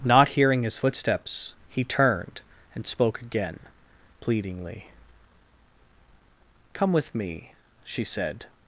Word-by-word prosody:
Not 135 +3 +8
hearing 135 -3 +4
his 110 -1 -1
footsteps, 135 +2 0 0.2
he 130 - -2
turned 125 -7 +1 0.3
and - - -7
spoke 120 0 +1
again, 110 -7 -5 0.6
pleadingly. 95 -6 -4 1.9
"Come 195 -2 +1
with 160 -3 0
me," 90 -8 -7 0.3
she - - -5
said. - - -1
120 Hz, 105 wpm, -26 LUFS, 105-135 Hz, 1.9 s, Not